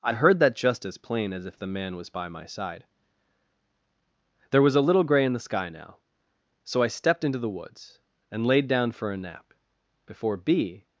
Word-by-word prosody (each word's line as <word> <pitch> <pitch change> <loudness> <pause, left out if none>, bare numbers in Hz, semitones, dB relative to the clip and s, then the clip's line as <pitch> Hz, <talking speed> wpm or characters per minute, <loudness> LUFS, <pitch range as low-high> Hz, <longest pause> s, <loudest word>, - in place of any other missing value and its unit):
I 120 - +1
heard 180 - +6
that 130 -6 +5
just 125 0 0
as 95 - -9
plain 110 -4 -4
as 95 0 -9
if 95 - -13
the 95 - -8
man 95 -1 -6
was 85 -1 -12
by 90 0 -7
my 85 -2 -13
side. - - -9 1.6
There 135 - +6
was 140 0 +5
a 145 - +7
little 180 +6 +5
gray 145 -4 +4
in 130 -1 +1
the 120 - -3
sky 95 -5 -4
now; 80 -1 -18 0.7
so 125 - -1
I 120 - +4
stepped 165 +8 0
into 135 -3 0
the 115 -4 -5
woods, - - -15 0.3
and 110 +3 -3
laid 135 +1 +4
down 125 -3 +1
for 110 -3 -6
a 100 - -6
nap 90 -3 -13 0.5
before 110 -2 -4
b 90 - -1
115 Hz, 200 wpm, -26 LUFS, 95-135 Hz, 1.6 s, a